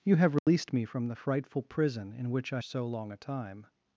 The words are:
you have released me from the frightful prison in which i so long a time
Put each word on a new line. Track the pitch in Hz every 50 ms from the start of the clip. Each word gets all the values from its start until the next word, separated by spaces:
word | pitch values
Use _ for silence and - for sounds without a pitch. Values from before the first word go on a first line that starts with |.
| _
you | 202 196
have | 160 180 165 143
released | 147 _ 151 175 160 - - -
me | 123 113
from | - - 127 120 117
the | 117
frightful | - - 143 135 143 135 - - 139
prison | 127 _ - - 156 147 120 113 98 98
in | 110 123 123 123
which | 120 131 123 -
i | 135 123
so | - - - 131 123
long | 120 117 113 110 104
a | 101
time | 101 - - 139 131 117 98 98 104 107 _ _ _ _ _ _